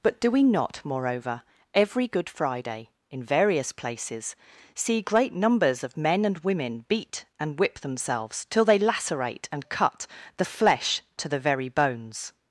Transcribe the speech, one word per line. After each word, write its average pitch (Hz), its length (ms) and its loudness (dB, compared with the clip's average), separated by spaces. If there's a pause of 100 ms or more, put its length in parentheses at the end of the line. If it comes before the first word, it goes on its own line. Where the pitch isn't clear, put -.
But - 160 0
do 240 120 2
we 269 120 4
not, 202 400 2
moreover, 123 600 -4 (300)
every 208 340 2
Good 175 220 -2
Friday, 120 600 -4 (220)
in 131 120 -8
various 147 480 2
places, 117 640 -8 (380)
see 226 280 0
great 226 320 2
numbers 180 500 2
of 139 140 -8
men 165 280 2
and 196 140 0
women 131 480 -2
beat - 380 -4 (140)
and 151 200 -4
whip - 200 0
themselves 123 640 -6
till 220 200 2
they 208 140 6
lacerate 160 720 -2
and 143 180 -8
cut - 380 -2 (300)
the 185 80 0
flesh - 560 0 (160)
to - 120 -8
the 139 100 -2
very 131 300 0
bones? 120 640 -2 (160)